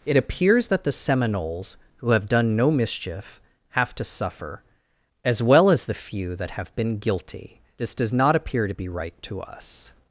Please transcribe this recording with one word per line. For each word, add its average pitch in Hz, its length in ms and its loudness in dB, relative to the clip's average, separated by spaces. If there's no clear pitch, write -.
It 143 120 2
appears 196 520 2
that 190 140 0
the 147 80 0
Seminoles 101 840 0
who 120 140 0
have 104 160 2
done 117 280 2
no 123 160 4
mischief, 104 680 -4
have - 260 0
to - 80 -6
suffer, - 600 -6
as 120 180 0
well 147 280 8
as 160 160 4
the 107 80 -4
few 92 420 -6
that 90 160 -8
have - 240 -10
been 113 220 -2
guilty - 640 -6
this 117 180 -6
does 117 180 0
not 135 220 4
appear 123 320 0
to 98 80 -4
be 92 120 -8
right 87 260 -8
to 95 180 -10
us. - 500 -12